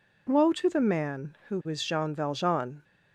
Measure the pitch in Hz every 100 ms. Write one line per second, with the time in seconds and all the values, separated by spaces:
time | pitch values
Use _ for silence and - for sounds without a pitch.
0 | _ _ - 277 320 330 359 320 233 170
1 | 147 139 147 - - 190 160 151 - 160
2 | 156 151 147 143 175 160 123 147 _ _
3 | _